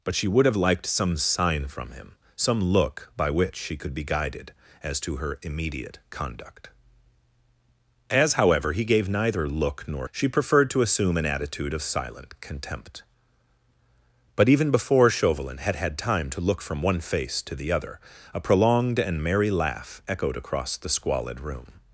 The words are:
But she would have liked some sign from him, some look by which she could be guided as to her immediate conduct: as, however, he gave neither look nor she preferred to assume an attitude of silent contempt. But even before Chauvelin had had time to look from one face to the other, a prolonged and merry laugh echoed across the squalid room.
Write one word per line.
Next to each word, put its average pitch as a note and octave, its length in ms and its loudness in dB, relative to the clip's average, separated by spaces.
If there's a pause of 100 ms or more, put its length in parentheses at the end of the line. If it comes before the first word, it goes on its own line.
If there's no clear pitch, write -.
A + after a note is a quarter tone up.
But - 120 -2
she - 120 0
would A#2 180 4
have B2 100 4
liked F2+ 300 2
some F2+ 320 0
sign D2+ 500 0
from A#1+ 240 -10
him, G1+ 240 -16 (200)
some A#2 240 0
look F2+ 560 0
by D2+ 140 0
which E2+ 260 0
she - 220 -8
could C#2+ 160 -8
be D2 100 -6
guided D2 500 -4 (300)
as C#2+ 180 -4
to D#2 160 -4
her D2 260 -6
immediate D2+ 560 -6 (100)
conduct: - 600 -12 (1400)
as, C#3 240 4
however, D#2 400 4
he G2+ 100 0
gave A2 240 4
neither G2+ 400 0
look C#2+ 400 -2
nor C#2 240 -6
she - 160 -2
preferred C#3 440 4
to C3 100 0
assume G2 380 2
an D#2 80 0
attitude C#2+ 480 -4
of D#2 80 -4
silent - 580 -8
contempt. - 600 -12 (1300)
But G#2+ 120 6
even C#3+ 220 6
before B2+ 400 6
Chauvelin C#2+ 480 0
had G2 180 -2
had D2 220 -4
time F2 320 -2
to F2+ 100 -6
look F#2+ 220 0
from D2+ 180 -6
one F2+ 200 0
face D2+ 420 -4
to - 120 -10
the C#2+ 160 -6
other, - 300 -4 (320)
a F#2+ 80 -4
prolonged A#2 580 4
and F2 240 -2
merry G2+ 280 2
laugh D#2 580 -4
echoed F2+ 300 -4
across - 400 -6
the - 100 -10
squalid B1 520 -4
room. C2 400 -10 (140)